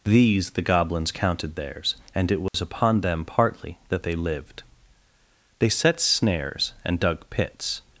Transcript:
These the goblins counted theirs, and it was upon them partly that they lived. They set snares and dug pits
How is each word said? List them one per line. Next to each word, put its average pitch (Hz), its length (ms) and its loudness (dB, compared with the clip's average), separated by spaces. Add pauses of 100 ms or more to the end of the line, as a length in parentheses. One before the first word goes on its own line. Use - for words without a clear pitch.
These 104 480 4
the 92 120 -2
goblins 85 480 2
counted 85 440 -2
theirs, 71 400 -6 (200)
and 90 160 0
it 92 100 0
was 92 200 -4
upon 113 400 2
them 85 220 -2
partly 90 540 -2 (120)
that 92 120 -2
they 85 140 -4
lived. 82 480 -6 (960)
They 117 100 4
set 165 300 2
snares - 760 0 (100)
and 87 160 -2
dug 85 300 -2
pits - 540 -6 (160)